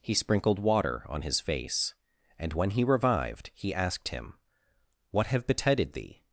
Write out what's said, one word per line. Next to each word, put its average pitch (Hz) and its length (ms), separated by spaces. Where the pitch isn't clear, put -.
He - 120
sprinkled 104 460
water 101 480
on 76 140
his 78 220
face - 520
and 80 140
when 90 180
he 117 140
revived, 120 680
he 95 220
asked 92 340
him, 58 260
"What 107 160
have 123 180
betided 127 480
thee? 50 300